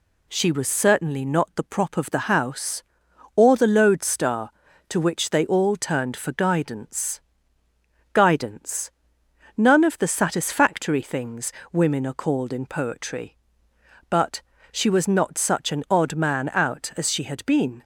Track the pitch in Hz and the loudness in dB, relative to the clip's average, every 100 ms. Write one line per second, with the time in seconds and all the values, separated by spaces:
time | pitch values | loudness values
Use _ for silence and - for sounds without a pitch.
0 | _ _ _ - 185 143 127 - 202 208 | _ _ _ -2 0 0 -2 2 2 2
1 | 160 139 135 156 - - - - 185 - | 0 -4 0 0 0 -4 -6 -4 -2 -2
2 | 147 139 - 190 123 135 - - _ _ | -4 -6 0 0 0 -6 -10 -10 _ _
3 | _ _ - - 233 262 220 214 214 196 | _ _ -4 4 6 6 4 4 4 2
4 | - - 139 117 110 _ _ _ _ 185 | -2 -2 -2 -2 -8 _ _ _ _ 0
5 | 165 165 - 156 160 185 190 208 - 147 | 0 -2 -2 0 2 2 2 -2 -2 -2
6 | 127 123 - 131 185 175 143 110 - - | -2 -6 -8 -2 0 0 -2 -10 -10 -8
7 | - - _ _ _ _ _ _ _ _ | -8 -10 _ _ _ _ _ _ _ _
8 | _ - 190 156 117 104 - - - _ | _ 4 4 2 -2 -10 -12 -10 -10 _
9 | _ _ _ _ - - 226 294 330 - | _ _ _ _ -12 2 6 6 4 2
10 | 175 - 180 175 - - 277 - - 147 | -4 0 0 0 -4 2 2 2 -2 -2
11 | - 139 120 117 - - - 170 165 139 | -2 -8 -8 -10 -12 -12 -6 0 2 2
12 | 131 131 160 135 123 127 131 - 123 - | -4 -4 -4 -2 -4 -6 -6 -6 -6 -6
13 | - 123 120 _ _ _ _ _ _ - | -10 -10 -12 _ _ _ _ _ _ -20
14 | _ 175 - - _ _ _ - 220 185 | _ 0 0 -6 _ _ _ -2 2 2
15 | 175 190 - - - 185 - 147 - 185 | 2 0 0 -2 -2 -2 -2 -6 0 0
16 | 160 156 156 135 135 180 151 - - - | 2 0 -2 -2 -2 0 -2 -2 -10 -6
17 | 151 - 127 139 - 294 143 120 | -4 -4 -6 -8 0 0 0 -4